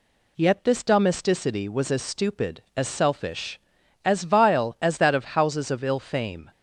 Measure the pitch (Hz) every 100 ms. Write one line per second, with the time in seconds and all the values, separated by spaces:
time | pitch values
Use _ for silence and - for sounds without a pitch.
0 | _ _ _ - 165 196 - 240 - 208
1 | 190 175 - 185 135 104 101 113 135 135
2 | - - 202 202 95 82 _ - 131 -
3 | 151 143 90 82 - - _ _ _ _
4 | 185 196 170 208 220 151 117 - 165 156
5 | 156 139 - 160 156 147 139 131 131 135
6 | - 139 110 85 76 _